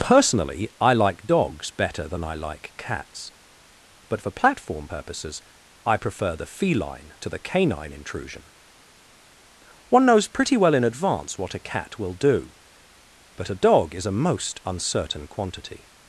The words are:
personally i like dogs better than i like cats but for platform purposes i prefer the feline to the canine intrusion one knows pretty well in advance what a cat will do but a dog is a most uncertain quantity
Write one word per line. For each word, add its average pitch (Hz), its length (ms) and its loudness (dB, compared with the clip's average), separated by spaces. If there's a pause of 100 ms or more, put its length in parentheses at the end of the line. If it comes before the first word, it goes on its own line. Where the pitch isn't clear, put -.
personally 98 640 4 (140)
i 123 120 6
like 101 360 2
dogs 85 440 0
better 85 360 -4
than 82 160 -6
i 80 100 -6
like 78 440 -10
cats - 560 -10 (760)
but 113 140 -4
for - 100 -6
platform 82 580 -2
purposes 76 560 -12 (460)
i 110 100 2
prefer 95 380 -4
the 78 120 -8
feline 80 760 -4
to - 80 -10
the - 100 -10
canine 82 540 -2
intrusion 71 500 -12 (1500)
one 254 140 8
knows 226 220 6
pretty - 300 0
well 175 180 6
in 123 80 4
advance 117 560 -2
what 92 160 -6
a 98 60 -6
cat - 360 -8
will 92 160 -6
do 110 380 2 (840)
but 87 120 -8
a 101 60 -4
dog 107 400 4
is 90 100 -8
a 104 60 0
most 131 560 -2
uncertain 87 600 -4
quantity - 580 -10 (220)